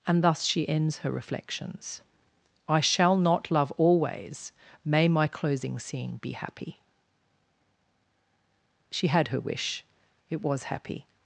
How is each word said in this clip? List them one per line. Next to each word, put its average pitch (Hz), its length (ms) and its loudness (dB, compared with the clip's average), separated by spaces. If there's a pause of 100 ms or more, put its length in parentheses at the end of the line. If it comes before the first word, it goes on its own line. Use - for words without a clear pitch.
And 170 160 4
thus 165 200 4
she - 240 0
ends 156 320 0
her 135 120 -2
reflections - 880 -8 (680)
'I 156 140 4
shall 180 360 4
not 175 340 2
love 147 260 2
always 165 720 2 (320)
may 156 240 4
my 156 200 4
closing 131 520 -2
scene 123 380 -8
be - 140 -8
happy!' - 480 -12 (2000)
She - 180 -2
had 151 220 2
her 127 100 -2
wish. - 460 -6 (440)
It 156 120 -6
was 139 220 -2
happy. - 440 -8 (180)